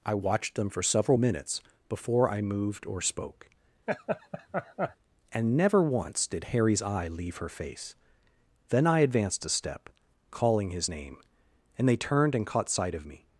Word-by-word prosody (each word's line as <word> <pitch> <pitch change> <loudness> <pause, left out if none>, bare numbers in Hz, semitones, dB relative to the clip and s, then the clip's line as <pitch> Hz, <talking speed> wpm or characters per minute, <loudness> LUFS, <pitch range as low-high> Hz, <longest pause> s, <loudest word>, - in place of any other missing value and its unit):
I 105 - -1
watched 105 +1 -1
them 105 -2 -1
for 95 - -5
several 105 +8 +4
minutes 120 -4 0 0.3
before 120 +1 +2
I 105 0 -3
moved 100 0 -3
or 90 -3 -7
spoke; - - -3 1.8
and 115 +2 +1
never 200 +4 +6
once 130 -8 0
did - - -7
Harry's 110 -3 +3
eye 100 -4 -3
leave 85 +1 -8
her - - -7
face. - - -10 0.8
Then 130 +6 +4
I 165 -1 +5
advanced 120 -9 +2
a - - -4
step, - - -2 0.4
calling 110 -5 +1
his 90 0 -1
name; 75 -6 -11 0.6
and 130 +3 +3
they 120 - +6
turned 145 +4 +2
and 110 -3 0
caught - - -1
sight 90 -1 0
of 75 -3 -9
me. 75 -3 -18
105 Hz, 160 wpm, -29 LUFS, 95-125 Hz, 1.8 s, never